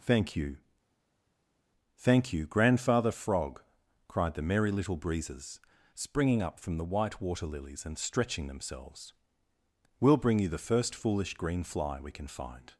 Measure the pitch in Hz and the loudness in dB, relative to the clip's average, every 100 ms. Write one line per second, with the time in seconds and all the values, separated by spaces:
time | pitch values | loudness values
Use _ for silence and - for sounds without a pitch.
0 | - 120 95 87 71 69 _ _ _ _ | 4 2 2 -2 -4 -6 _ _ _ _
1 | _ _ _ _ _ _ _ _ _ _ | _ _ _ _ _ _ _ _ _ _
2 | - 127 123 80 78 104 117 123 - 120 | 6 6 4 -4 0 4 6 6 4 4
3 | 113 - - 95 71 62 _ _ _ _ | 2 -2 0 0 0 -8 _ _ _ _
4 | - - 85 76 80 101 107 101 95 82 | -6 -2 0 -2 0 2 2 -2 -4 -4
5 | 85 82 76 67 - - _ _ _ - | -2 -4 -4 -12 -14 -18 _ _ _ -14
6 | - 147 139 117 87 - - 82 82 98 | -6 0 2 2 0 -6 -6 -4 -2 -2
7 | 107 - 92 85 82 73 69 71 80 78 | -2 -4 -6 -4 -6 -8 -10 -12 -10 -8
8 | - - 117 - 69 67 - 67 - - | -4 -2 -2 -4 -8 -10 -12 -14 -14 -18
9 | - _ _ _ _ _ _ _ _ _ | -20 _ _ _ _ _ _ _ _ _
10 | 127 147 123 107 95 78 - 117 120 - | 6 6 6 2 2 -2 0 0 0 -4
11 | 113 101 90 - 82 87 85 90 73 69 | 0 0 -2 -4 -4 -2 -4 -4 -4 -6
12 | 71 - 73 - 64 62 - | -10 -12 -12 -10 -12 -12 -20